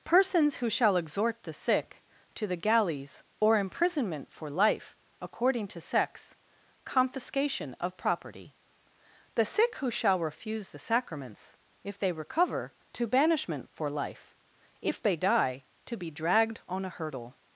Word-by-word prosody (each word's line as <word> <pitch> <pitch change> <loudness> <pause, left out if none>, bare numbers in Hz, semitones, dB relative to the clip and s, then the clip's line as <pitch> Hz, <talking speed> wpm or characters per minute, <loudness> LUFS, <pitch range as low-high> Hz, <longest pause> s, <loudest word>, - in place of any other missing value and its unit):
Persons 345 -5 +5
who 240 -2 -1
shall 215 -4 +4
exhort 210 +8 -1
the - - -7
sick, - - -1 0.3
to 215 - -3
the 180 - -1
galleys 170 -8 +1 0.2
or 215 0 +6
imprisonment 205 - -1
for 155 - -8
life, 195 +9 +2 0.3
according 240 -4 0
to 170 -3 -10
sex; - - -1 0.5
confiscation 260 - 0
of 180 +1 -3
property. 170 0 -3 0.8
The - - +4
sick 455 +2 +2
who 260 -3 -2
shall 195 -6 +3
refuse 205 +6 -4
the 145 - -13
sacraments, 150 - -3 0.3
if 200 0 -8
they 190 -2 +2
recover, 175 - -1 0.2
to 240 - -1
banishment 255 - +2
for 150 -2 -3
life; 145 -1 -6 0.5
if - - -1
they - - +2
die, 130 +1 +2 0.2
to 235 - -5
be 175 -6 -6
dragged 180 +9 +2
on 185 +1 -3
a 190 - -4
hurdle. 135 -8 -7
200 Hz, 145 wpm, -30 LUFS, 160-245 Hz, 0.8 s, or